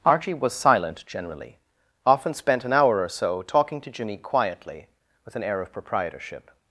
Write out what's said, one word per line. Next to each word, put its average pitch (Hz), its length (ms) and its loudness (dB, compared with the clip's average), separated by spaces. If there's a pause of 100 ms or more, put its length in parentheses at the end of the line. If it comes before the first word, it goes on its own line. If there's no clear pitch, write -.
Archie 165 280 2
was 131 200 -2
silent 92 520 2
generally, 82 520 -12 (480)
often 135 280 4
spent 127 320 0
an 123 80 0
hour 127 280 6
or 87 80 -2
so 92 320 -2
talking 147 400 0
to - 80 -16
Jimmy 110 280 -8
quietly 90 720 -4 (380)
with - 100 -20
an 117 80 -4
air 98 180 -2
of 90 100 -10
proprietorship. 87 800 -8 (200)